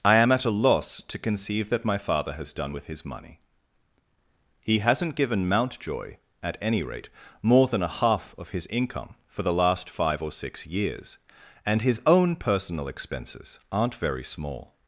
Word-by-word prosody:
I 105 +2 +8
am 115 +3 +7
at 130 -1 +4
a - - +4
loss 105 0 +3
to - - -5
conceive 105 0 +1
that 120 +1 -1
my 100 -3 +1
father 100 - -1
has - - -6
done 70 +1 -5
with 70 0 -9
his 80 -1 -6
money. - - -12 1.2
He 110 0 +2
hasn't 135 - +2
given 115 -10 +1
Mountjoy, 120 +6 -2 0.2
at - - -5
any 110 +1 +1
rate, - - -9 0.3
more 125 +4 +7
than 115 -7 -1
a 85 - 0
half 100 -2 +1
of - - -12
his - - -3
income 125 +3 -4
for - - -6
the 90 - +1
last 90 +1 +2
five 75 -1 -1
or 75 - -4
six - - -5
years, 95 +6 -4 0.5
and 110 +1 +3
his 120 -2 +2
own 175 0 +6
personal 95 - -1
expenses 70 - -7
aren't 115 +4 +1
very 65 - -3
small. 70 -3 -6
105 Hz, 180 wpm, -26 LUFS, 90-120 Hz, 1.2 s, I